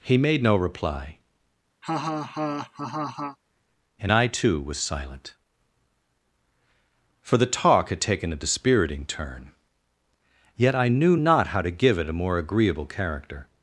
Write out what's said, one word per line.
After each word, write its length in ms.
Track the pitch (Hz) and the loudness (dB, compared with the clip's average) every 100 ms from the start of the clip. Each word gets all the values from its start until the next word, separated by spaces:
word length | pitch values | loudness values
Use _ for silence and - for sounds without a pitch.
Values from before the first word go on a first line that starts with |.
He 140 | - 127 | 2 2
made 240 | 143 156 | 2 2
no 140 | 117 | 4
reply, 640 | 101 90 - 85 71 71 - _ _ _ _ _ _ - 151 156 156 147 156 151 147 - - 143 156 143 123 143 - _ _ _ _ _ _ | 4 2 -2 -4 -4 -10 -18 _ _ _ _ _ _ -8 -6 -4 -8 -8 -6 -6 -6 -10 -12 -10 -8 -8 -8 -12 -12 _ _ _ _ _ _
and 120 | 95 | 0
I 180 | 110 123 | 2 2
too 340 | - 120 78 | 0 0 0
was 180 | 71 71 | -4 -8
silent, 560 | - 73 69 67 - _ _ _ _ _ _ _ _ _ _ _ _ _ _ _ _ _ _ _ | -6 -6 -8 -14 -18 _ _ _ _ _ _ _ _ _ _ _ _ _ _ _ _ _ _ _
for 160 | - 123 | 0 2
the 100 | 123 | 2
talk 420 | - 175 110 82 | 2 4 4 2
had 120 | 92 | -4
taken 300 | - 98 87 | -2 -2 -2
a 60 | 76 | -6
dispiriting 680 | - - 127 123 80 71 | -6 -2 2 2 2 -4
turn, 460 | 71 - 73 65 67 _ _ _ _ _ _ _ _ _ _ | -10 -10 -10 -12 -18 _ _ _ _ _ _ _ _ _ _
yet 200 | - 127 | 2 2
I 120 | 131 123 | 4 2
knew 300 | 127 170 | 4 4
not 320 | 170 151 156 92 | 4 4 4 4
how 160 | 101 | 0
to 80 | 87 | -2
give 260 | 85 127 90 | 2 4 4
it 120 | 78 | -2
a 100 | 82 | -2
more 180 | 90 87 | 0 0
agreeable 480 | 78 107 107 78 | 0 2 2 0
character. 640 | 73 - 90 76 - 73 - _ | -8 -6 -4 -6 -10 -18 -18 _